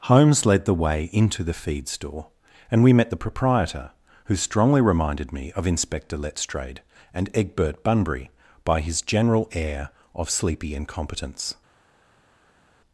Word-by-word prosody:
Holmes 140 0 +7
led 100 -2 +4
the 100 - +3
way 80 -2 -1
into 105 -3 +2
the 85 0 -3
feed 75 -5 -7
store, 75 +2 -8 0.4
and 115 0 +6
we 130 - +10
met 115 -2 +5
the - - -7
proprietor, 125 +2 -1 0.3
who - - -1
strongly 135 +7 +3
reminded 80 - +1
me 65 -1 -10
of - - -3
Inspector 85 -1 -2
Letstrayed 75 -3 -7 0.3
and 95 +5 -5
Egbert 95 -8 -1
Bunbury 85 - 0 0.3
by 80 0 +2
his 80 +2 -2
general 110 +1 +2
air 75 -4 -5 0.2
of - - -6
sleepy 75 - -2
incompetence. 75 +1 -7
85 Hz, 140 wpm, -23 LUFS, 75-110 Hz, 0.4 s, we